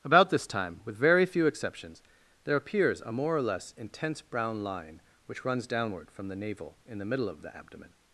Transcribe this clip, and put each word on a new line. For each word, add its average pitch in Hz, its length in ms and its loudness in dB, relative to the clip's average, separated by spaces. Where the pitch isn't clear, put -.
About 175 280 8
this - 160 0
time, 90 360 -6
with 107 120 -10
very 170 320 6
few 170 180 2
exceptions, 85 560 -2
there 147 120 0
appears 143 460 2
a 113 120 -8
more 143 240 -2
or 151 60 2
less 101 320 -4
intense 147 480 -8
brown 113 420 -4
line 82 380 -8
which - 180 -12
runs 127 240 -2
downward 107 420 -4
from 98 200 -12
the 95 80 -8
navel 98 480 -8
in 113 140 -12
the 98 60 -8
middle 120 220 -2
of 78 140 -10
the 78 140 -14
abdomen. - 400 -18